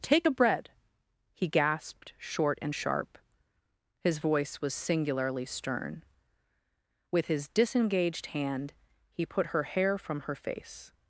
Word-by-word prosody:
"Take 325 +5 +5
a - - +8
bread," 250 -4 +4 0.6
he 185 - -1
gasped 155 0 +1
short 150 -2 0
and 150 -1 -2
sharp. - - -2 0.8
His 165 -4 +1
voice 150 -2 0
was 140 -2 -1
singularly 130 -6 0
stern. - - -5 1.1
With 170 -2 +2
his 145 -3 -1
disengaged 210 -7 +2
hand 140 -1 -3 0.4
he 170 - -2
put 185 0 -1
her 165 -2 +1
hair 190 +5 +2
from 155 -6 -6
her 145 +1 -5
face. - - -9
160 Hz, 130 wpm, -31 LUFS, 145-185 Hz, 1.1 s, a